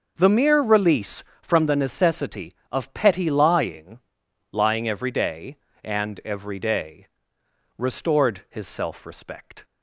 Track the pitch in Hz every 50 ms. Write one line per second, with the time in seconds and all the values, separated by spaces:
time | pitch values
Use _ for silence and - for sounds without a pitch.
0 | _ _ _ - 175 196 208 226 269 302 302 294 277 214 220 214 196 175 156 120
1 | 98 - - - - _ _ _ _ - 170 165 160 147 147 143 139 131 - -
2 | 190 170 160 - 147 117 - 107 85 85 _ _ _ _ - 135 - - _ -
3 | - 208 175 185 180 160 143 143 147 165 180 165 123 92 78 80 78 87 110 135
4 | _ _ _ _ _ _ _ _ _ _ - 104 104 107 110 113 117 113 107 95
5 | 123 127 120 131 101 87 80 80 87 117 147 _ _ _ _ _ - 107 104 104
6 | 104 107 104 98 - 110 104 101 101 104 101 98 95 110 110 95 80 78 78 80
7 | - _ _ _ _ _ _ _ _ _ _ _ _ _ _ - 117 131 - -
8 | - 170 151 151 139 120 101 92 - _ _ 113 98 - - - 95 85 - -
9 | - 85 82 - - - 80 - _ _ - - - _ _ _